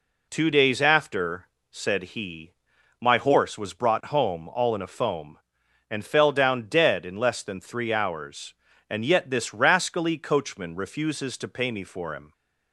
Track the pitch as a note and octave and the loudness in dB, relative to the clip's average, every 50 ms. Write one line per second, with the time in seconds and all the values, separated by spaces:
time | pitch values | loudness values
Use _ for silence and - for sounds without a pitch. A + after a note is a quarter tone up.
0 | _ _ _ _ _ _ - - D#3 D#3+ C#3+ C#3+ C3+ C3+ B2 A#2 C#3+ D3 D#3 D#3 | _ _ _ _ _ _ -2 0 0 4 6 6 6 6 4 4 4 6 6 4
1 | - - - G2 F2+ E2+ E2+ F#2+ - _ _ _ _ _ _ - - A#2 G#2 F#2+ | 2 0 -4 -2 -2 -2 -4 -8 -12 _ _ _ _ _ _ -6 -2 -2 0 -2
2 | F#2 F2+ - A#2 G#2+ F2+ E2 D#2+ D#2 E2 _ _ _ _ _ _ _ _ _ _ | -2 -6 -10 -10 -10 -10 -12 -14 -18 -20 _ _ _ _ _ _ _ _ _ _
3 | A#2 B2 A#2+ A#2 - C#3+ C#3 C#3+ G2 - - - G#2 F#2 - _ A#2+ A#2 A2 A2 | 2 4 4 4 4 4 4 4 4 2 -4 -10 -10 -10 -6 _ 0 2 2 0
4 | - - C#3 D3 B2+ G2+ F2 E2 D#2+ - - A#2+ B2 A#2+ A2 G2+ F#2 - - - | -2 -2 0 0 0 0 -2 -6 -10 -10 -4 -2 0 0 0 -2 -6 -10 -6 -4
5 | C3 A2 F#2 D#2+ D2+ D2 D2+ _ _ _ _ _ _ _ _ _ _ _ A2+ G#2 | -4 -4 -4 -6 -10 -14 -20 _ _ _ _ _ _ _ _ _ _ _ -8 -8
6 | G2+ - - D3+ D3+ D3 C3+ C#3+ C3+ C3 C3 B2 A2+ G2+ D3 E3 E3 C3+ G#2 F2 | -8 0 2 4 4 4 4 4 2 2 2 0 -4 0 2 4 4 4 2 0
7 | - F2+ F#2 G2+ A#2+ A#2+ A2+ - - - G2 F2+ - - - A#2+ A#2+ A2+ A2 G#2+ | -4 -8 -6 0 0 0 0 -2 -10 -10 -10 -10 -10 -10 -8 -6 -4 -2 -2 0
8 | G#2 F#2+ E2+ D#2 D2 C#2+ C#2+ - - - _ _ _ _ _ _ _ _ G#2 A2 | 0 -2 -4 -6 -10 -14 -14 -16 -18 -18 _ _ _ _ _ _ _ _ -6 -6
9 | A2+ C3+ F3+ F3 - C3 B2+ - - - - G#2 C3 D3+ F3+ F3+ - - - F3 | 0 2 2 2 2 0 -4 -4 -4 -4 -2 2 4 4 4 4 0 -4 -4 -2
10 | E3 E3 E3 D3+ - - D#3 C#3+ - - - - F#2 E2+ E2 F2+ G2 - - D3 | -2 -2 -4 -4 -2 0 0 0 0 -2 -10 -10 -10 -8 -6 -8 -8 -6 -6 -6
11 | D3+ D#3 C#3+ - C#3 C3 A#2 - - A2 _ - B2+ B2+ A2+ G2+ F2+ - - F#2+ | -4 -4 -4 -4 -6 -8 -6 -8 -10 -10 _ -4 -4 -4 -4 -8 -10 -10 -10 -8
12 | F2 D#2+ D2+ C#2+ D2 D2+ _ _ _ _ _ _ _ _ | -8 -8 -8 -10 -12 -18 _ _ _ _ _ _ _ _